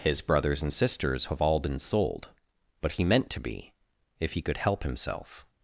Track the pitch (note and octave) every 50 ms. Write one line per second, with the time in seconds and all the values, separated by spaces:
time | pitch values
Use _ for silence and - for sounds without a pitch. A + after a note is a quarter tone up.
0 | - D#2+ C#2+ C2+ - - D#2 D2 C#2+ D2 C#2+ C2+ D#2 D2 - - B2+ B2+ - -
1 | - C#2 C2 B1+ - - D2+ - D#2 D#2 D#2+ D#2 C#2+ D#2 C#2 D2 - - - G#2+
2 | F#2+ B1 - - - - _ _ _ _ _ _ _ _ _ _ - D#2+ - -
3 | F2+ F2 G#2+ C3 - - - - - A#1+ G#1+ G1+ - - _ _ _ _ _ _
4 | _ _ _ _ E2 D#2+ - F2 D#2+ - C#2+ - - G#2 G2+ - - C#2 B1+ B1
5 | - - - - - - - - - _ _ _